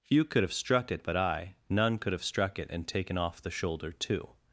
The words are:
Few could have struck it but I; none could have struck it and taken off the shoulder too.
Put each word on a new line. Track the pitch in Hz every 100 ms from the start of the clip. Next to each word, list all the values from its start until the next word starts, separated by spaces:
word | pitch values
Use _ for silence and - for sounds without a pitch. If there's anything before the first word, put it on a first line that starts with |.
Few | _ 143
could | 156 123
have | 92
struck | - - 127 123
it | 85
but | - 87
I; | 92 80 90 - _
none | 101 113 113
could | 101
have | 90
struck | - - 98 -
it | 78
and | 85 82
taken | 98 92 90
off | 87 -
the | 113
shoulder | - 90 80 80
too. | - - 101 - - _